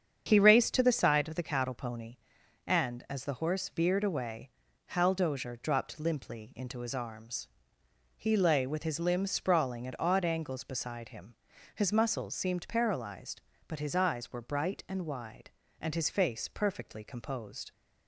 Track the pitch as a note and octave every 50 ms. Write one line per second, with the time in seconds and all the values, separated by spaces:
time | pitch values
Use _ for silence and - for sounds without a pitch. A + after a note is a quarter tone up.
0 | _ _ _ _ _ - G#3+ G#3 G3 G#3+ G#3+ A#3+ A3+ - - - A#3+ B3 A3+ -
1 | - D#3 D3 D3+ D3 D3+ D#3 E3+ E3 - D3+ C3+ C3 B2+ B2 - - A#2+ A#2+ A#2
2 | A2+ A2+ B2 _ _ _ _ _ _ _ _ _ _ F3 F#3 E3+ C#3+ B2 A#2+ B2
3 | - - C#3 C3 - - B2+ - D#3+ E3 F#3 F#3+ - - _ - E3 F3 F#3 G3+
4 | G3+ G3+ F3 C#3 B2 A#2 A2+ A#2 - - _ _ _ _ _ _ _ - - F3+
5 | F3 F#3 F#3+ F#3 F#3 D#3+ C#3+ B2+ - B2 B2 A#2 - - - E3 - - - -
6 | D3+ E3 D#3+ C#3 - - B2 A2+ G#2+ A#2+ - - C3 A#2+ - B2 B2 A#2+ C3 C3
7 | A#2+ A2+ A2 A2 A2+ A#2 - - - _ _ _ _ _ _ _ _ _ _ _
8 | _ _ _ _ - A3 A3 G#3 F#3 E3+ D#3 C#3 C3 C3 D3+ D#3 - D#3+ D3 D#3+
9 | E3+ F3 F3+ F3+ G3 F#3+ - - _ - F3+ E3 C#3 B2+ B2 A#2 B2 B2+ - -
10 | - F3 F#3 F#3+ F3 E3+ E3 E3 D#3 - C3 B2+ - - C3+ - - B2 A#2+ A#2+
11 | A#2 - - F#2 F2 A2+ - _ _ _ - - - - _ - G#3 F3+ G3+ A3
12 | A3+ A3 - C3+ A2 G2 - - - F#3 F3+ F3+ - - - A3+ A#3+ A3+ F3+ C3
13 | A2+ G#2 G2 - - - - - _ _ _ _ _ _ D#3+ - D3+ D3 D#3 F3+
14 | F#3 F3 C3 A#2+ A#2 - - A#2+ A2+ - D3 C#3+ D3+ F#3 G#3 - - - F#3+ F#3+
15 | F3 D#3 C#3 B2 A#2+ A2 A2+ A#2+ - - _ _ _ _ _ _ - D#3+ D3 E3
16 | D#3 - - - F#3 C3+ A2+ - - - _ - G#3 G3+ - - A2+ _ - A2
17 | G#2+ - - A#2+ - - C3+ B2 A2 G#2+ - - - - _ _ _ _ _ _
18 | _